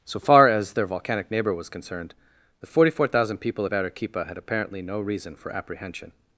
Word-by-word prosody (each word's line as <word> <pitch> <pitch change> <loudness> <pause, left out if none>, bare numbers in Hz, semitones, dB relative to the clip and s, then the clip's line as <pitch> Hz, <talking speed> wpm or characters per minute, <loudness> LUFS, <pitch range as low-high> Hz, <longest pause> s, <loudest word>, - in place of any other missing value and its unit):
So - - -7
far 140 -1 +9
as 105 -2 0
their 100 - -1
volcanic 95 +3 -5
neighbor 110 0 0
was 85 -1 -9
concerned, 85 -2 -11 0.5
the - - -18
forty 165 0 +5
four 150 -2 +1
thousand 115 -4 0
people 105 -2 -4
of 100 - -4
Arequipa 95 -2 -4
had - - -13
apparently 105 -4 -5
no 100 +3 -7
reason 100 -2 -6
for - - -12
apprehension. - - -11
105 Hz, 200 wpm, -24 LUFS, 95-115 Hz, 0.5 s, far